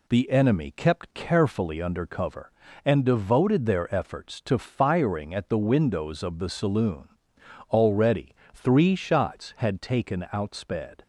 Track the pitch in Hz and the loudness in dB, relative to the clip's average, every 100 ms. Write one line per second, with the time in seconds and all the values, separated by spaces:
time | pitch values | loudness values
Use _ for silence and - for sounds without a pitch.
0 | _ 120 131 135 135 92 71 - 165 170 | _ 0 2 2 4 2 -4 -2 0 0
1 | - - - 170 147 - 87 80 87 87 | -6 -16 0 2 2 0 -6 -4 -4 -4
2 | 85 - 85 - - _ - - 139 143 | -6 -6 -6 -8 -20 _ -20 -4 2 2
3 | 127 120 98 123 202 208 110 90 87 95 | 4 0 2 2 4 0 0 0 0 -4
4 | - 73 - - - 120 - - 139 170 | -4 -12 -14 -18 -2 -4 -4 0 2 2
5 | 123 80 76 95 - 113 107 143 151 90 | 0 -2 -6 -8 -2 -2 2 2 2 0
6 | 78 78 92 82 90 - 104 104 113 73 | -6 -6 -8 -6 -8 -4 -2 0 0 -4
7 | - _ _ _ - - - 110 113 101 | -16 _ _ _ -20 -20 -2 2 2 4
8 | 113 98 - _ - - - 131 175 190 | 2 0 -6 _ -20 -6 2 4 4 2
9 | - 156 101 - - - 113 98 - 123 | 0 0 0 -6 -20 -4 -4 -4 -4 -4
10 | - 92 85 104 101 - - 85 67 - | -2 -6 -6 -6 -6 -10 -8 -8 -8 -16